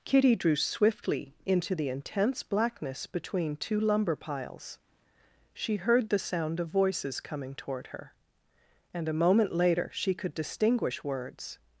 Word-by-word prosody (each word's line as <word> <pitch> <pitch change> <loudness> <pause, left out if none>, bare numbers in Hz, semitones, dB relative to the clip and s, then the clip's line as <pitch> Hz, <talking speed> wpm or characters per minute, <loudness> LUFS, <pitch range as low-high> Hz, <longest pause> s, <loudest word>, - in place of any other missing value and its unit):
Kitty 270 -3 +6
drew 165 -7 +3
swiftly 150 -4 +1
into 185 -1 +1
the 150 -5 -2
intense 195 - -1
blackness 210 - -2
between 170 -3 -3
two 210 +7 -1
lumber 215 0 +2
piles. - - -8 0.7
She 220 - -2
heard 235 +3 +3
the 205 - +3
sound 165 -3 -2
of 170 -1 -2
voices 190 -7 +1
coming 135 -2 -8
toward 130 -2 -7
her, - - -12 0.8
and 170 -2 -4
a 155 - 0
moment 185 +6 +4
later 175 0 +3
she 190 - 0
could 185 -1 -5
distinguish 215 - 0
words. 135 -3 -6
180 Hz, 140 wpm, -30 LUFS, 155-210 Hz, 0.8 s, Kitty